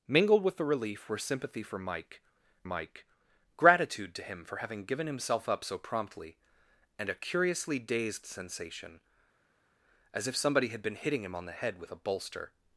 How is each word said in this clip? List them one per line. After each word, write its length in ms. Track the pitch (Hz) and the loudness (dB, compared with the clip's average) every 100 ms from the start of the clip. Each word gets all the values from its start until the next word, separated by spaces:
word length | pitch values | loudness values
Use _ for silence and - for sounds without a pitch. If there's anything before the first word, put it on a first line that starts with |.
| - | 6
Mingled 360 | 143 208 214 | 4 8 8
with 140 | 185 - | 6 0
the 80 | |
relief 440 | 147 143 110 104 - | 0 0 0 -6 -6
were 80 | 104 | -4
sympathy 460 | - 135 143 117 | -2 -4 -4 -8
for 160 | 104 98 | -6 -6
Mike 420 | 95 82 - - _ _ _ _ | -4 -6 -8 -20 _ _ _ _
Mike, 420 | 90 87 78 - - _ _ _ _ - | -6 -4 -6 -14 -20 _ _ _ _ 8
gratitude 580 | 165 175 160 - 95 - | 8 10 2 -4 -8 -10
to 60 | |
him 220 | - 92 | -10 -10
for 140 | 82 98 | -8 -8
having 280 | 113 107 95 | -6 -8 -4
given 220 | 135 160 | -4 -4
himself 420 | 131 - 117 - | -4 -2 0 0
up 140 | 101 | -2
so 140 | - 95 | -2 -8
promptly, 600 | - 113 104 - 82 - _ _ _ _ _ - | -4 -4 -4 -10 -14 -16 _ _ _ _ _ -6
and 120 | 202 | -4
a 60 | 185 | -4
curiously 640 | - 180 180 170 - 139 | -2 2 2 0 -2 -4
dazed 460 | 113 117 113 - - | 0 0 0 -4 -10
sensation, 760 | - 90 - 85 - 87 82 _ _ _ _ _ _ _ _ _ _ _ | -10 -10 -8 -10 -10 -14 -18 _ _ _ _ _ _ _ _ _ _ _
as 140 | - 113 | -4 -2
if 80 | - | 0
somebody 340 | 147 139 123 | 4 4 2
had 120 | 110 | -2
been 140 | 104 104 | -4 -4
hitting 280 | 156 139 | -2 -2
him 120 | 95 90 | -2 -6
on 100 | 87 | -8
the 60 | |
head 260 | 82 120 90 | -4 -6 -6
with 140 | 82 | -12
a 40 | 82 | -6
bolster. 580 | 104 95 - - 85 _ _ | -2 -2 -4 -8 -10 _ _